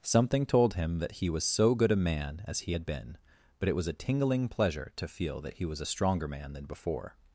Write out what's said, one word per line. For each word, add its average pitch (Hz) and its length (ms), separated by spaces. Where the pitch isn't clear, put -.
Something 123 420
told 120 280
him 85 260
that 78 140
he 92 160
was 78 140
so 113 320
good 95 160
a 107 40
man 80 520
as - 140
he - 120
had 82 140
been, 69 320
but 95 100
it 78 60
was 82 120
a 82 60
tingling 131 560
pleasure 82 480
to - 120
feel 73 340
that 73 140
he 92 100
was 76 160
a 73 40
stronger 92 440
man 71 260
than 71 120
before. 71 500